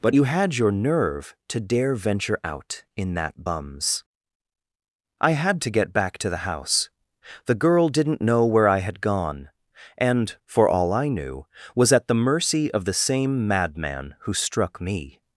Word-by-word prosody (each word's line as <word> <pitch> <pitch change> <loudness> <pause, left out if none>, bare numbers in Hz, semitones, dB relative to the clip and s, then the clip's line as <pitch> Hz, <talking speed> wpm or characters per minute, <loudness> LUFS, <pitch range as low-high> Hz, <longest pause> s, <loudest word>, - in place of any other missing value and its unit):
"But 140 - +4
you 140 +1 +6
had 170 +1 +1
your 110 -4 +3
nerve 100 - -1
to - - -3
dare 120 +5 0
venture 100 -3 -2
out - - -8
in 95 -4 -4
that 80 +2 -6
bums!" 75 -4 -2 1.2
"I 160 - +5
had 170 +3 0
to 125 - -1
get 110 -3 0
back 95 -3 -1
to - - -3
the - - -5
house. - - +1 0.6
The 125 - +2
girl 170 +5 +4
didn't 155 +1 0
know 115 +2 +3
where 110 -2 +5
I 95 -1 +4
had 95 +3 -7
gone, 75 -9 -3 0.5
and, 125 -3 0
for - - +4
all 90 -1 +1
I 140 +7 0
knew, 65 - -6 0.3
was 125 +2 +6
at 125 - +4
the 120 - +2
mercy 150 +5 +1
of 105 -4 -2
the 100 - -1
same 135 +1 +1
madman 75 -8 -3
who - - -5
struck - - -1
me." 90 -7 -7
110 Hz, 170 wpm, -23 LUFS, 90-135 Hz, 1.2 s, you